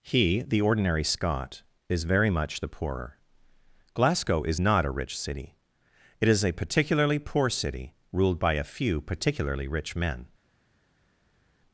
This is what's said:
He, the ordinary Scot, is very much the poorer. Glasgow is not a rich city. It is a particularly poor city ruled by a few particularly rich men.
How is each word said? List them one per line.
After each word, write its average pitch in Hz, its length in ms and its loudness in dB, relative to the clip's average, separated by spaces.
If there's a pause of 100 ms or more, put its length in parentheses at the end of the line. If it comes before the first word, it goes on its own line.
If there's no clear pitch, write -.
He, 107 400 2
the 113 200 0
ordinary 101 420 2
Scot, 69 580 -4 (260)
is 85 160 -2
very 98 260 2
much 78 300 -2
the 80 80 -4
poorer. 64 500 -8 (760)
Glasgow 117 500 2
is 78 160 -2
not 92 280 2
a 69 60 -2
rich 65 280 -6
city. 69 360 -10 (680)
It 110 80 4
is 104 160 4
a 87 80 2
particularly 147 640 0
poor 143 300 0
city 65 440 -6 (200)
ruled 92 260 2
by 82 160 2
a 73 80 0
few 85 380 -2
particularly 71 640 -2
rich 73 280 -6
men. 73 340 -4 (1500)